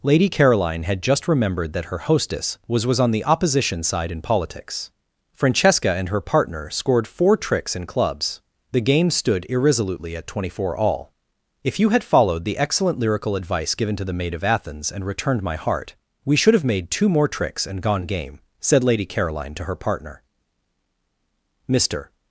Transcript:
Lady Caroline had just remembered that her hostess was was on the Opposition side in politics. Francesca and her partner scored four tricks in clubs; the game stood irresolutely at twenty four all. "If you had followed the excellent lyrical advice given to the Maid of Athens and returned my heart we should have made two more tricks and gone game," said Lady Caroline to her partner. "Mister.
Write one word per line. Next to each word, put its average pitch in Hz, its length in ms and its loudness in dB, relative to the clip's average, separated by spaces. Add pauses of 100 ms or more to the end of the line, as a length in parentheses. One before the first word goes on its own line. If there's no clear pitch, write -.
Lady 160 260 6
Caroline 95 540 4
had 95 200 -2
just 135 240 0
remembered 95 460 0
that 87 120 -4
her 90 140 -8
hostess - 580 -2 (100)
was 117 200 0
was 123 120 2
on 123 120 4
the 110 120 0
Opposition 139 600 0
side 85 280 -2
in 82 80 -6
politics. - 680 -4 (460)
Francesca 131 560 2
and 90 180 -4
her 101 120 -2
partner 82 500 0
scored 120 360 2
four 196 300 2
tricks - 380 -4
in 90 100 -6
clubs; 78 560 -2 (300)
the 127 100 2
game 151 300 2
stood 95 360 0
irresolutely 110 680 0
at 82 100 -10
twenty 95 240 -6
four 92 260 -4
all. 90 380 -2 (500)
"If - 160 -2
you 214 100 4
had 233 140 2
followed 90 420 4
the 101 120 -2
excellent 170 400 -2
lyrical 107 380 0
advice 87 400 -4
given 104 220 -2
to 95 80 -4
the 90 140 -4
Maid 87 140 -4
of 85 100 -6
Athens 80 480 -2
and 95 140 -8
returned 101 380 -2
my 82 120 -4
heart 82 380 -4 (320)
we 139 100 2
should 220 200 4
have 165 100 0
made 95 240 0
two - 180 0
more 151 200 2
tricks - 400 -6
and 95 120 -6
gone 95 280 -2
game," 73 320 -6 (200)
said 135 240 4
Lady 117 220 2
Caroline 78 480 -4
to 80 120 -10
her 90 100 -4
partner. 76 480 -6 (1400)
"Mister. 113 440 0 (200)